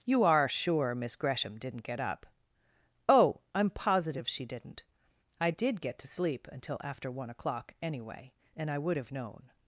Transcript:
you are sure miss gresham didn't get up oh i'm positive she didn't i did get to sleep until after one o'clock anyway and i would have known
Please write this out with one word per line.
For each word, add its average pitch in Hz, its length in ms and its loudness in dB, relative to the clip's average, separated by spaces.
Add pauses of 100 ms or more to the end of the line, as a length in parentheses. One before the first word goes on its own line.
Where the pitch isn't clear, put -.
you 247 180 4
are 156 240 6
sure 139 480 0
miss 120 200 -2
gresham 123 420 -2
didn't 120 260 -8
get 120 160 -6
up 110 260 -4 (800)
oh 233 340 8 (120)
i'm 202 160 2
positive 175 580 0
she - 180 -6
didn't - 380 -12 (560)
i 170 120 2
did 214 320 0
get 123 200 -6
to - 80 -10
sleep 175 420 -2
until 135 320 -6
after 135 280 -8
one 123 200 -8
o'clock 120 520 -6
anyway 131 500 -8 (240)
and 156 140 -6
i 143 80 -4
would 160 180 -2
have 131 160 -6
known 127 380 -10 (160)